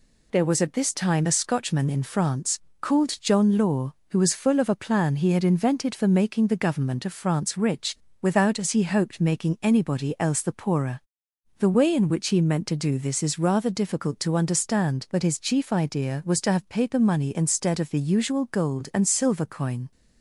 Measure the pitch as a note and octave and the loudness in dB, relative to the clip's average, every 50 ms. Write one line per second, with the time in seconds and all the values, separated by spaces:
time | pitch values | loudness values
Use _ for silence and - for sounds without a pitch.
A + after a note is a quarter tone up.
0 | _ _ _ _ _ _ - F#3 E3+ D#3 E3+ D3+ F3 D3+ - B3+ C4+ - - - | _ _ _ _ _ _ 0 0 2 2 2 0 0 -2 -2 -4 -4 -2 -4 -2
1 | F#3 F#3 E3 D#3 D#3+ E3+ D#3+ - - - B3 A#3+ - - E3 D3 C3+ C#3+ C#3+ C#3 | 0 0 2 2 2 2 0 -2 0 -2 -2 -4 -2 -2 -2 0 0 0 0 -2
2 | C3 - - G#3 F3+ D3+ C3 C3 - - - - - - - _ - - C#4+ D4 | -4 -2 -2 0 0 0 0 -2 -4 -6 -6 -6 -8 -20 -14 _ -2 0 2 2
3 | D4+ C4+ - - - - G3+ G3+ G#3 G#3 G3+ G3+ A3 F#3 D3 C3 C3 C#3 - _ | 2 0 -4 -8 0 2 2 4 4 4 4 4 2 2 0 -2 -4 -6 -10 _
4 | _ _ - F#3+ F#3 F3+ - - - C4+ C#4 C#4 B3+ A3 G3+ _ - - A3+ G#3 | _ _ 0 2 2 2 0 0 0 2 2 2 2 0 -2 _ -2 -2 0 2
5 | F3 D3+ C#3 D3 E3+ F3+ F3 F3+ F3+ F3+ F#3 E3+ A3 B3 C#4 C4+ - C4 - - | 2 2 0 2 2 2 2 4 4 2 2 2 2 0 0 0 -2 -6 -2 0
6 | G#3+ G3 F#3 F#3 G3+ G#3+ - A3+ A3 G3+ A3 F#3 - E3+ D3+ C#3+ C3+ C3 B2+ B2+ | 2 4 4 4 2 0 0 0 0 0 0 0 0 -2 0 0 -2 -2 -2 -4
7 | - F#3+ - - - F#3+ E3+ D3+ D3 - - F3+ G#3+ A3+ D#3+ - - - - _ | -6 -8 -10 -4 -2 0 0 0 -2 -4 -4 -2 -2 -2 -2 -4 -6 -10 -10 _
8 | - - - _ - F#3 F3 G3+ F#3+ G#3 G#3+ - G3 - - A3+ G3 E3 F#3 G#3+ | -20 -20 -14 _ -2 2 4 4 4 4 2 -2 -4 -2 0 0 0 2 2 0
9 | F3+ - - - E3+ D#3+ D#3+ - - D#3+ E3 _ - G#3+ A3+ A#3 E3+ - C#3+ C3 | 0 0 -2 0 0 0 0 0 -2 -4 -2 _ 2 2 2 2 2 0 -4 -4
10 | C#3 C#3+ D3 - D#3+ D#3+ D3 - - F3 - - - G#3 F3 D3 C3+ C3 B2+ C3 | -4 -6 -4 -2 -2 -2 0 -2 -4 -6 -8 -4 -4 -2 0 0 0 -4 -6 -10
11 | _ _ _ _ _ _ _ _ _ _ _ _ G#3 G3 F#3 A#3 C#4 E4 F4 C#4 | _ _ _ _ _ _ _ _ _ _ _ _ 0 2 4 4 4 4 4 2
12 | G3 D#3 E3 - - - G3+ F3+ E3 D#3+ D#3 D3 - - E3 D3 D#3 D3+ C#3 C3 | 2 2 0 -2 0 0 2 2 4 2 2 0 -2 -4 -4 -2 0 0 -2 0
13 | C3+ C#3 C3+ - E3+ D3+ D3+ - D#3+ F3+ F#3+ G#3+ G#3+ A#3+ F#3+ A3 G#3 - - D#3+ | -2 -4 -4 -2 -2 -2 -2 0 0 2 2 2 0 -2 -2 -2 -4 -2 -4 -4
14 | - D#3 C#3 _ - E3 D#3+ E3+ E3+ D#3+ F3+ - - - A3+ G#3 F#3 D3+ C3+ C3 | -4 -4 -6 _ -2 -2 0 0 0 0 0 -2 -2 0 0 0 0 0 0 -2
15 | - _ - F3+ F#3 F3 D3+ - - - B3 C4+ C4+ - A3 F3+ D#3+ D3 - C#3+ | -4 _ -4 0 0 0 -2 -2 -4 -2 -2 -2 0 0 0 0 0 0 -2 -4
16 | C3+ C3 C3+ C#3+ E3 F3 F3 E3 - G#3+ F#3+ F3+ - _ - G#3 B3 B3+ - B3+ | -2 -2 -4 -6 -2 -2 -2 0 0 0 0 0 -2 _ -2 -2 -2 0 2 2
17 | A#3 G#3 F3 D3+ C#3 C#3 C#3 E3+ D#3+ D#3 - - - F3+ E3+ E3 E3 - - D3 | 2 4 2 2 0 -2 0 0 0 0 0 -2 0 -2 0 0 -2 -2 -2 -2
18 | C#3 D3+ F#3 A3 A3 - C4+ C#4 C4+ - - G#3 E3 D3 C3+ C3 C3 - - F#3+ | 0 2 0 0 0 0 -2 -2 -2 -2 -2 -2 -2 -2 -2 -4 -6 -4 -2 -2
19 | G3+ - - - C4 C4 G#3+ E3 D#3 - - - C#3 C3 B2 A#2+ B2 C3+ _ _ | 0 0 0 0 2 0 0 0 -4 -6 -4 -6 -4 -4 -4 -6 -8 -10 _ _
20 | _ _ _ _ | _ _ _ _